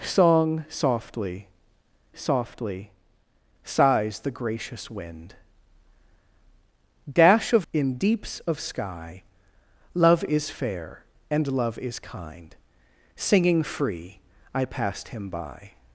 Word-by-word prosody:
SONG 160 -3 +4
Softly 115 - -3 0.7
Softly 110 -6 -4 0.7
sighs 110 -7 +3
the 140 - -4
gracious 115 -4 -7
wind 85 -1 -12 1.8
Dash 175 +9 +7
of 225 -8 +4
in 140 -4 0
deeps 205 - -1
of 160 -3 -3
sky, 90 - -8 0.7
Love 170 -1 +6
is 150 0 0
fair 95 - -7 0.3
and 150 -1 +1
love 120 -4 -1
is 125 -2 -6
kind, 85 -1 -14 0.6
Singing 175 -5 +4
free 95 - -5 0.3
I 130 -1 0
passed 100 -5 -5
him 100 -4 -9
by. 85 -6 -10
125 Hz, 100 wpm, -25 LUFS, 95-160 Hz, 1.8 s, Dash